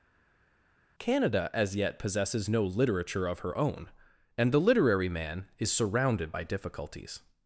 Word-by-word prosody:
Canada 245 -1 +1
as 100 -3 0
yet 100 -1 -2
possesses 105 +1 -2
no 110 -1 +2
literature 95 -3 0
of 90 - -5
her - - -5
own, - - -2 0.5
and 120 +2 +3
the 145 - +6
literary 150 - +5
man 85 +3 -6
is 115 - +1
surrounded 115 -6 +1
by - - -6
difficulties. - - -9
105 Hz, 135 wpm, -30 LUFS, 95-120 Hz, 0.5 s, the